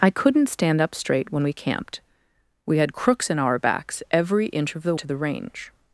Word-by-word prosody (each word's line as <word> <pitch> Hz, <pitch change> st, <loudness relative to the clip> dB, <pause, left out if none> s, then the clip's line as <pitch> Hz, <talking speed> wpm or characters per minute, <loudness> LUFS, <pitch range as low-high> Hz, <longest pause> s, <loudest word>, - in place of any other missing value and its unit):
I 190 Hz, -, +9 dB
couldn't 275 Hz, +7 st, +3 dB
stand 160 Hz, -8 st, +1 dB
up 160 Hz, -, 0 dB
straight 130 Hz, -, -1 dB
when 145 Hz, -1 st, 0 dB
we 145 Hz, 0 st, 0 dB
camped. -, -, -5 dB, 0.6 s
We 155 Hz, 0 st, +2 dB
had 150 Hz, -1 st, +1 dB
crooks 250 Hz, -5 st, +1 dB
in 170 Hz, -, 0 dB
our 125 Hz, -3 st, +1 dB
backs -, -, -1 dB
every 195 Hz, +6 st, +2 dB
inch 150 Hz, +2 st, -3 dB
of 160 Hz, 0 st, -11 dB
the 170 Hz, -1 st, 0 dB
to 155 Hz, -2 st, -6 dB
the 140 Hz, -2 st, -4 dB
Range. 150 Hz, 0 st, -6 dB
155 Hz, 210 wpm, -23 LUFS, 145-190 Hz, 0.6 s, I